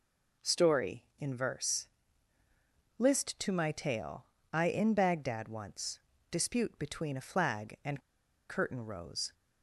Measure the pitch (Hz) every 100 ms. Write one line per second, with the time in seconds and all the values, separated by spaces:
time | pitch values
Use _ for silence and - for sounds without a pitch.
0 | _ _ _ _ - - 170 143 95 117
1 | _ _ 143 123 127 - - - - _
2 | _ _ _ _ _ _ _ _ _ -
3 | 254 277 - - - 180 156 - 156 113
4 | 76 78 _ _ _ 156 170 - 220 208
5 | 185 170 135 113 107 110 98 - - -
6 | _ _ _ 170 - 240 220 - 147 -
7 | 156 131 - 190 156 107 107 - 143 143
8 | _ _ _ _ - - 185 127 110 92
9 | 82 - - _ _ _